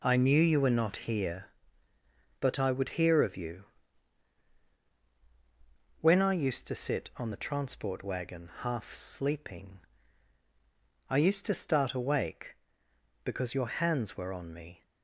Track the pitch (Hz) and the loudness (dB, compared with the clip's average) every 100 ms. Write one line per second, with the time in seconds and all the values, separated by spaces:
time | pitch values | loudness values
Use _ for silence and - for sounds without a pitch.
0 | 127 127 127 147 165 151 135 120 110 - | 4 4 6 6 6 4 4 2 0 -4
1 | - 110 92 87 - _ _ _ _ _ | -2 0 0 -4 -12 _ _ _ _ _
2 | _ _ _ _ 135 - 135 131 135 - | _ _ _ _ 0 2 0 0 -2 2
3 | 165 160 110 - 82 90 - _ _ _ | 4 6 4 0 -8 -8 -16 _ _ _
4 | _ _ _ _ _ _ _ _ _ _ | _ _ _ _ _ _ _ _ _ _
5 | _ _ - _ _ _ - _ _ _ | _ _ -20 _ _ _ -20 _ _ _
6 | 160 180 196 185 135 - - - - 101 | 4 6 4 2 0 -2 -8 -6 -2 -4
7 | - - 117 - - 143 135 - 104 95 | -4 -6 -6 -6 -4 -4 -4 -6 -6 -4
8 | 101 92 90 87 85 - 123 120 - - | -4 -4 -6 -10 -12 -6 -4 -4 -6 -10
9 | - - 139 151 - 107 90 95 _ _ | -10 -2 -2 -2 -8 -14 -14 -18 _ _
10 | _ _ _ _ _ _ _ _ _ _ | _ _ _ _ _ _ _ _ _ _
11 | _ 135 165 202 - - - 151 135 131 | _ 2 2 0 -4 -4 0 0 2 -2
12 | 123 143 85 - - - _ _ _ _ | 0 0 -2 -6 -20 -20 _ _ _ _
13 | _ _ - - 127 135 117 - 170 151 | _ _ -6 -4 -4 -2 -4 -2 0 0
14 | 107 - 92 92 85 82 85 90 _ _ | -2 -6 -6 -6 -8 -12 -14 -18 _ _